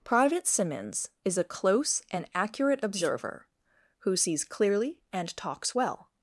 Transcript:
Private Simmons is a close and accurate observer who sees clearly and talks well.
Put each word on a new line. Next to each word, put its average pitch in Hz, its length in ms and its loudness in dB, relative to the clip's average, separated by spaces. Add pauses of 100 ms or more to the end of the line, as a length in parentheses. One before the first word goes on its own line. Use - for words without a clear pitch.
Private 285 440 2
Simmons 127 640 0 (140)
is 185 140 0
a 180 60 2
close - 580 2 (100)
and 175 220 -4
accurate 269 500 0
observer 170 640 -4 (520)
who 185 180 0
sees 160 260 0
clearly 214 580 -2 (120)
and 175 240 -6
talks - 400 -6
well. 240 340 -2 (140)